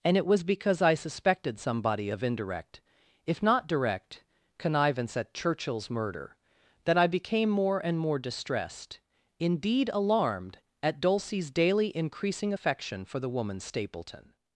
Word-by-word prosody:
And 175 +3 +5
it 190 - +2
was 200 -1 +4
because 195 0 +1
I 165 -2 +8
suspected 160 - 0
somebody 110 -3 -1
of 105 +5 -5
indirect, 110 -7 -4 0.4
if 165 +5 -2
not 230 +4 +4
direct, 120 - -2 0.3
connivance 145 -8 +1
at 120 -1 -4
Churchill's 150 - -3
murder, 110 -6 -5 0.5
that 170 +1 +4
I 175 0 +8
became 215 +5 +1
more 195 -1 +2
and 170 -1 -1
more 155 -2 0
distressed, 125 -2 -6 0.4
indeed 200 - +1
alarmed, 115 - +1 0.2
at 155 -1 0
Dulcie's 190 -2 +1
daily 190 +6 +3
increasing 195 +5 -2
affection 135 - -3
for 135 - -6
the 130 -1 -4
woman 110 -6 -4
Stapleton. 85 -3 -8
160 Hz, 140 wpm, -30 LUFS, 115-195 Hz, 0.5 s, I